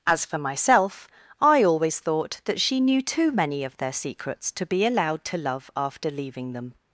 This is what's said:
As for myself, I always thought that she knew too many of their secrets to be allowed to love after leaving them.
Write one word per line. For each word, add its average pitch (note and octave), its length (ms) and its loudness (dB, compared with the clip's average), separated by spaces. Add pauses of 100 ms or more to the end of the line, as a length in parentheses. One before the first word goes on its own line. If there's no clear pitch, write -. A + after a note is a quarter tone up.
As E3 180 0
for - 120 -6
myself, F#3 720 2 (320)
I D4 220 6
always D#3+ 380 2
thought D#3 460 -2
that G3 140 -2
she C4 200 0
knew C4 220 2
too D#4+ 300 0
many D3 320 -2
of C3 140 -10
their C3 140 -4
secrets - 600 -8
to - 140 -6
be F#3+ 200 0
allowed E3 400 0
to F3+ 120 -6
love C3+ 380 -6
after C#3 340 -4
leaving C3+ 420 -8
them. B2 220 -10 (200)